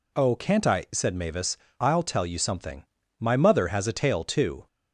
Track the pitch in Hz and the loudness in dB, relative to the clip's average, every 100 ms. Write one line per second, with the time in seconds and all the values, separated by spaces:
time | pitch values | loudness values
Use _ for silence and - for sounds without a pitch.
0 | _ - 131 117 - 214 151 92 - - | _ 0 2 2 2 2 2 0 -2 -4
1 | 113 90 85 82 92 - _ _ 123 170 | -2 -2 -4 -4 -6 -8 _ _ 0 0
2 | 170 - 90 85 - 92 85 69 _ _ | 0 -2 -2 -4 -4 -4 -6 -12 _ _
3 | _ _ 113 127 185 165 87 101 104 - | _ _ 0 4 4 4 2 -2 -2 -2
4 | 143 92 82 - 104 69 - _ _ | 0 0 -2 -2 -2 -4 -14 _ _